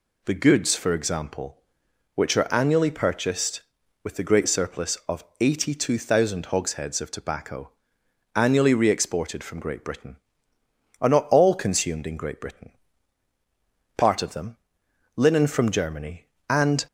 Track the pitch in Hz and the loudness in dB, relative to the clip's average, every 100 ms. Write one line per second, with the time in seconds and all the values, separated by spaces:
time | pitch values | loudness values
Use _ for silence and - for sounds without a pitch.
0 | _ _ - 95 139 131 - - 90 85 | _ _ -6 2 4 4 2 -2 -2 -2
1 | - 82 76 - 67 - _ _ _ _ | -2 -6 -6 -10 -12 -14 _ _ _ _
2 | _ - - - - 117 143 160 160 147 | _ -2 2 2 2 2 2 2 0 0
3 | 95 87 92 90 - - _ _ _ _ | -2 0 -6 -4 -6 -8 _ _ _ _
4 | 104 - 87 107 - - 87 - 85 - | -10 -8 2 2 4 -2 -2 -4 -6 -6
5 | - 85 - _ 123 151 - 147 - 117 | -6 -6 -8 _ 0 0 -6 -4 -2 -4
6 | - 110 113 92 82 95 90 - 73 - | 2 2 2 -2 -2 -4 -4 -8 -8 -8
7 | - - - 73 - 67 67 _ _ _ | -8 -10 -8 -8 -10 -14 -14 _ _ _
8 | _ _ _ 107 120 135 139 120 113 98 | _ _ _ 0 2 4 4 4 4 2
9 | - 87 82 73 - 85 80 71 76 73 | -2 -4 -4 -10 -12 -10 -8 -8 -8 -10
10 | 69 67 _ _ _ _ _ _ _ _ | -14 -20 _ _ _ _ _ _ _ _
11 | 127 143 - 143 185 185 104 90 90 80 | 2 2 4 4 4 2 -2 -2 -2 -6
12 | 80 78 78 - 69 - - _ _ _ | -8 -8 -8 -8 -12 -14 -20 _ _ _
13 | _ _ _ _ _ _ _ _ _ - | _ _ _ _ _ _ _ _ _ 2
14 | 110 92 85 - 95 - _ _ _ _ | 2 2 -6 -8 -12 -14 _ _ _ _
15 | _ - 143 160 147 - 117 98 80 76 | _ 2 2 4 2 2 0 0 -4 -6
16 | 76 82 _ _ - 139 147 143 - | -10 -14 _ _ -2 2 2 0 -2